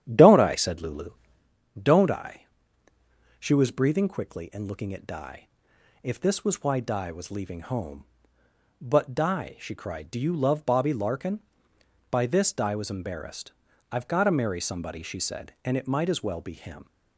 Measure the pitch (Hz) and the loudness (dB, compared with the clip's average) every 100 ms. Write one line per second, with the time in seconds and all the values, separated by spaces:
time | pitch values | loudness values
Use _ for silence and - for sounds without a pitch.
0 | - 113 180 185 92 67 - 80 80 76 | -2 10 12 12 6 2 -4 -4 -8 -8
1 | 73 - _ _ _ _ _ - 101 170 | -12 -16 _ _ _ _ _ -4 4 6
2 | 180 104 - - _ _ _ _ _ _ | 4 0 -8 -16 _ _ _ _ _ _
3 | _ _ _ _ - 143 127 - 135 156 | _ _ _ _ 0 2 2 2 0 2
4 | 196 - 101 - 85 101 101 98 101 95 | -2 -4 -8 -10 -12 -10 -8 -6 -8 -8
5 | - 82 69 - _ _ _ _ _ _ | -10 -10 -12 -16 _ _ _ _ _ _
6 | 131 - 185 202 214 - 143 135 120 104 | -8 -2 -2 -2 -4 -4 -2 -2 -2 -6
7 | 90 82 - 101 95 87 - 127 80 71 | -6 -10 -10 -8 -8 -10 -6 -6 -6 -12
8 | - _ _ _ _ _ _ _ 123 143 | -20 _ _ _ _ _ _ _ 0 0
9 | 139 123 160 185 - - - 104 98 82 | 0 -4 -2 -4 -8 -14 -14 -12 -10 -10
10 | 78 117 151 175 131 151 135 123 143 127 | -10 -6 -4 0 0 0 0 0 0 -2
11 | 104 135 180 214 _ _ _ _ _ _ | -2 -4 -6 -8 _ _ _ _ _ _
12 | _ 127 123 180 196 - 104 107 104 98 | _ -2 2 2 0 -2 -2 -2 -4 -6
13 | 92 85 76 - - _ _ _ _ 123 | -6 -8 -10 -14 -18 _ _ _ _ -8
14 | - 170 202 156 113 90 - 87 82 78 | -2 0 2 2 0 -2 -4 -6 -8 -10
15 | 82 95 - - - _ - 131 131 139 | -10 -8 -6 -8 -12 _ -4 -2 -2 -2
16 | 175 160 107 85 90 80 - 73 - _ | -2 -2 -4 -6 -10 -12 -14 -16 -20 _
17 | _ | _